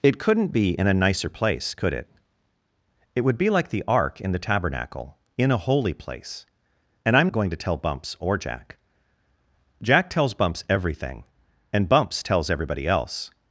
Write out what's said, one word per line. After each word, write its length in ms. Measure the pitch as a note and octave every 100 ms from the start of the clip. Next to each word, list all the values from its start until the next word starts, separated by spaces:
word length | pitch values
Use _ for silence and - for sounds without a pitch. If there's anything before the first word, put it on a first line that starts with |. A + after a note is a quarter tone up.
It 140 | C#3 C3+
couldn't 300 | - A3 F#3+
be 240 | A#2+ G2
in 160 | E2+ G2
a 60 |
nicer 360 | F#2+ F#2+ F#2+ -
place, 460 | - A2 C#2 -
could 180 | - F#2
it? 140 | B1+ - _ _ _ _ _ _ _ _ _ _
It 60 | -
would 160 | B2+ A#2
be 120 | G3
like 200 | G3 D#3+
the 140 | G#2+ -
ark 320 | A#2+ C#2+ -
in 120 | F#2+
the 80 | F2+
tabernacle 800 | - G2+ F2 B1+ B1 C2 B1+ - _ -
in 140 | C3
a 60 | A#2+
holy 360 | C3 C#3 A2
place. 520 | - - B1 - - - _ _ _ _ _
And 100 | A2
I'm 140 | B2+ F#3
going 180 | A2+ G2
to 40 |
tell 220 | E2 - D#2+
Bumps 400 | D#2+ C2+ - -
or 180 | F2 G2
Jack. 400 | C2 A#1+ - - _ _ _ _ _ _ _ _ _ _
Jack 280 | G#2 D3+ F#3
tells 240 | E3+ C#3
Bumps 300 | - F2+ E2 -
everything, 540 | G2 F2+ D2 C#2 A#1+ - _ _ _ _
and 160 | G#2+ F2+
Bumps 340 | C#3 C3 -
tells 280 | - F#2 D#2
everybody 380 | D2+ D2+ C#2+ D2
else!" 440 | F2+ B1 - - _ _